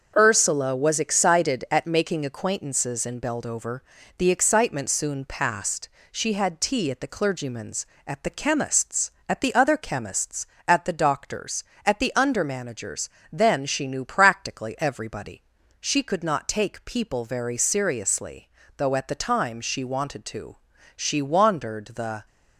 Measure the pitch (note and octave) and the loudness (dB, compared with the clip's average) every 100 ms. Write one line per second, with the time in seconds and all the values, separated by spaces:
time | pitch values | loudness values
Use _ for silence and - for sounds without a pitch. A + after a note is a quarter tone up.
0 | _ - A3 A3 - D3 C3 C3 D3+ D3+ | _ 6 6 6 2 2 0 2 2 2
1 | D3 - F#3 E3+ D#3 B2+ - D#3 E3+ E3 | 0 4 6 6 4 -2 2 0 2 0
2 | E3 E3 C#3 - F#3 G3 C#3+ C3 B2+ A#2 | 0 -4 -4 -4 -4 -4 -4 -4 -2 -4
3 | A#2+ B2 B2 A#2+ A#2+ A#2 A#2 B2+ _ - | -6 -4 -6 -6 -6 -6 -6 -8 _ -20
4 | - - F3+ F3+ - A3 A#3+ C#3+ B2 - | -20 0 2 4 4 4 2 -2 -4 -2
5 | D3+ C#3 C3+ - C3 G#2 - - - _ | -2 -4 -8 -2 -2 -2 -6 -8 -10 _
6 | _ - A3+ G3+ F#3+ E3 - C4 D#3 B2 | _ -4 -2 0 -2 -2 -2 0 -2 -4
7 | C3+ - G#3 F3+ C#3 A#2+ G#2 G#2 - _ | -10 -2 -2 0 -6 -8 -8 -10 -10 _
8 | - C#3 F3 - C#4 D#4 D#3+ - - - | -10 -8 -8 -4 0 0 2 0 0 -4
9 | - _ - F3+ C4 A#3 C4 D#4 - C#3 | -6 _ -6 -2 2 4 4 2 0 -6
10 | G#2+ - - - - _ - F3 - D#3+ | -4 -6 -6 -8 -12 _ 2 4 2 2
11 | D3+ C#3 - - - - - _ - G#3 | 2 2 -6 -10 -8 -10 -10 _ 0 2
12 | - A#3+ C4+ A3+ D3+ B2+ A#2+ A2 G#2 D2 | 0 2 2 2 -2 -4 -8 -10 -10 -8
13 | - _ _ D#3 A3 D3 C#3 - C3+ C3 | -10 _ _ 2 4 4 -2 -4 -4 -4
14 | C3 - G3 - - - A2 - D3+ B2+ | -4 6 6 6 -10 -10 -10 -2 -4 -2
15 | A2+ G#2+ F#2+ - _ _ _ _ - C#4 | -10 -10 -12 -16 _ _ _ _ -2 -2
16 | - F#3 E3 D3 - G#3+ G3+ - - B3 | 0 -4 0 -2 -2 -2 -2 -4 -8 -6
17 | A3 B2 A#2 B2+ A#2+ A#2+ - G3+ G3 B2 | -4 -4 -4 -4 -4 -2 0 0 0 -2
18 | F#2+ - F2+ C2 _ _ - - C#3 C3 | -2 -2 -4 -14 _ _ -20 -2 0 0
19 | - C#3+ - A#3+ C#3+ A2+ - - B2+ C3 | -2 -6 0 0 0 -4 -6 -6 -4 -4
20 | C#3+ G#2+ - A2+ C2 - _ _ - - | -4 -8 -10 -10 -12 -16 _ _ -20 -8
21 | - D3+ C#3 E3+ A3 E3+ A#2 A2 G#2+ A#2 | -2 -2 2 4 4 2 -6 -8 -10 -8
22 | A2+ G#2+ - _ _ | -6 -8 -12 _ _